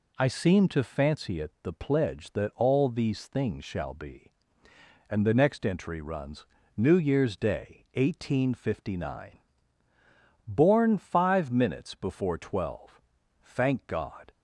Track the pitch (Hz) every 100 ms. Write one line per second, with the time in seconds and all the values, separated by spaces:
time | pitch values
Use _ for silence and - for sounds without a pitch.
0 | _ - 131 - 170 196 185 147 123 -
1 | 143 151 - 85 78 _ 95 82 - 147
2 | 120 69 - 104 104 - 123 139 139 117
3 | 113 104 - 135 131 69 - 92 71 71
4 | 73 64 _ _ _ _ _ - - _
5 | _ 107 104 117 143 - 113 90 - 82
6 | 73 78 71 76 - _ _ - 123 185
7 | 143 139 131 95 110 80 - - _ 123
8 | 135 170 - 135 131 120 - 107 - 92
9 | 76 117 98 _ _ _ _ _ _ _
10 | _ _ _ _ - 101 170 220 226 208
11 | - 175 185 190 143 123 120 - - -
12 | 98 - 95 82 - 98 80 57 - _
13 | _ _ _ _ _ - 131 135 - 82
14 | 73 - - _